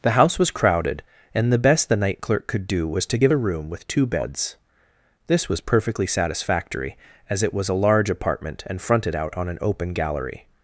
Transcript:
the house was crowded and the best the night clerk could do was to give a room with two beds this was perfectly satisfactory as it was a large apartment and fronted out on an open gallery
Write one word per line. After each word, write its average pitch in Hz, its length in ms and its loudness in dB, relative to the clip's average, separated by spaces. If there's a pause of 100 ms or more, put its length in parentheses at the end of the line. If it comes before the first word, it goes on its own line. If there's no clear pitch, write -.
the 123 80 2
house 131 280 4
was 180 100 2
crowded 82 540 0 (320)
and 117 180 2
the 117 60 2
best 135 280 4
the 117 80 4
night 101 260 0
clerk - 260 -2
could 95 200 -4
do 87 200 0
was 85 200 -2
to 113 120 -2
give 131 160 4
a 151 80 4
room 85 320 -2
with - 180 -12
two 139 180 2
beds 71 520 -6 (720)
this 165 200 0
was - 140 -2
perfectly 110 440 0
satisfactory 85 920 -4 (320)
as 101 120 -2
it 104 120 0
was 98 140 -2
a 95 160 0
large 107 260 4
apartment 78 560 -4
and - 160 -8
fronted 107 340 0
out 78 220 -4
on 90 100 -4
an 87 140 -6
open 90 320 -2
gallery 73 520 -4 (180)